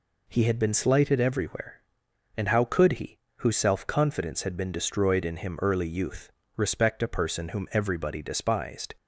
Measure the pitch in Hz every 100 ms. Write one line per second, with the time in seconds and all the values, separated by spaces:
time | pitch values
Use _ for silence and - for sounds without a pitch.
0 | _ _ _ 123 113 117 107 104 120 139
1 | 143 131 123 131 82 - - - _ _
2 | _ _ _ - 104 117 120 - 180 -
3 | - _ _ _ 120 - 107 98 - -
4 | 151 - 82 - 98 90 95 87 - -
5 | 98 92 85 85 92 85 98 95 85 85
6 | 85 - - _ _ - 104 - 110 -
7 | 113 - 82 - 85 107 92 110 101 87
8 | 76 80 - - - 110 65 - - -